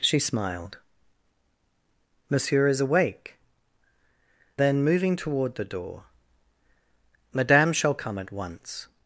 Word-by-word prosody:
She 155 - +4
smiled. 105 -12 -3 1.5
"Monsieur 140 0 +2
is 140 -1 +1
awake?" 160 +6 0 1.2
Then, 140 0 +2
moving 180 +4 +2
toward 135 -6 -4
the 105 - -5
door, 90 -2 -11 1.3
"Madame 140 +5 +5
shall 150 -2 +2
come 110 -6 -8
at 95 0 -10
once." 90 -4 -10
140 Hz, 100 wpm, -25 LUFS, 105-150 Hz, 1.5 s, Madame